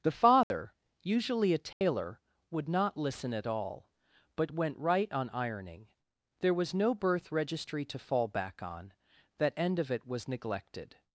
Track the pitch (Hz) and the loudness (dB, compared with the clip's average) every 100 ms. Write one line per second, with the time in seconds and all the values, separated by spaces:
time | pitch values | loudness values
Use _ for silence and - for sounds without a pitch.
0 | 160 - 233 262 240 82 107 _ _ _ | -2 6 8 8 6 -2 -8 _ _ _
1 | 175 226 226 233 202 160 - - 190 113 | -2 0 0 2 2 2 -2 0 0 0
2 | 85 104 _ _ _ 160 151 180 202 - | -4 -10 _ _ _ -6 -2 0 0 0
3 | 147 - 127 113 117 110 95 - _ _ | -4 -2 -4 -4 -2 -2 -4 -8 _ _
4 | _ _ _ - 156 160 160 - 156 180 | _ _ _ -2 -2 0 -2 0 2 2
5 | 208 135 127 123 120 107 92 82 110 _ | 2 -2 -4 -4 -4 -4 -8 -14 -20 _
6 | _ _ _ _ 185 175 175 185 214 226 | _ _ _ _ 0 2 0 0 0 2
7 | 185 180 - 156 151 160 - 151 143 131 | 0 0 -2 -4 -2 -6 -6 -6 -6 -10
8 | - 127 117 104 92 - 90 85 98 _ | 0 0 2 -2 -6 -8 -10 -10 -12 _
9 | _ _ _ _ 147 - 175 180 139 120 | _ _ _ _ -2 0 0 0 0 -4
10 | 123 123 - 127 113 98 _ 92 - - | -2 -6 -4 -6 -4 -6 _ -14 -14 -18
11 | _ _ | _ _